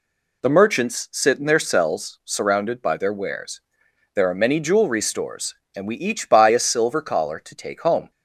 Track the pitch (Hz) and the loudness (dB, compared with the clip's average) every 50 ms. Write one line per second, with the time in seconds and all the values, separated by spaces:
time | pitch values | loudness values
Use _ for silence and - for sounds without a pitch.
0 | _ _ _ _ _ _ _ _ - 127 147 175 208 214 - - 120 120 - - | _ _ _ _ _ _ _ _ -2 2 6 6 6 6 4 -2 -2 -2 -4 -10
1 | - _ - - - 143 127 - 143 151 156 156 - - - 95 82 78 90 104 | -12 _ -10 0 2 2 2 2 0 0 0 0 0 0 0 0 2 0 -2 -6
2 | - - - _ _ - - - 107 101 98 101 104 110 123 127 - 82 80 82 | -8 -14 -16 _ _ -10 -6 -2 0 0 0 0 0 -4 -8 -4 -4 -4 -4 -2
3 | 95 98 104 98 98 87 67 - - - - - _ _ _ _ _ _ _ _ | -4 -6 -4 -6 -8 -8 -8 -10 -12 -14 -16 -16 _ _ _ _ _ _ _ _
4 | _ _ _ 101 95 92 90 92 110 120 147 165 151 151 190 220 220 156 117 107 | _ _ _ 0 0 0 2 0 0 2 2 0 0 2 2 2 2 2 0 -2
5 | 98 - - 104 82 64 53 - - - - _ _ _ _ 98 98 104 117 127 | -4 -4 -6 -6 -8 -8 -8 -10 -10 -12 -12 _ _ _ _ -10 -8 -8 -8 -6
6 | 160 208 220 - - _ 123 110 110 110 113 120 - - - 123 113 120 135 156 | -6 -6 -6 -8 2 _ 6 8 8 8 6 4 2 0 0 0 0 0 -2 -4
7 | - - - 85 78 73 80 87 _ - - - - 76 71 - - 165 160 92 | -6 -2 -2 -2 -2 -2 -6 -10 _ -18 -20 -14 -12 -12 -12 -4 0 0 0 0
8 | 78 - _ _ | -2 -8 _ _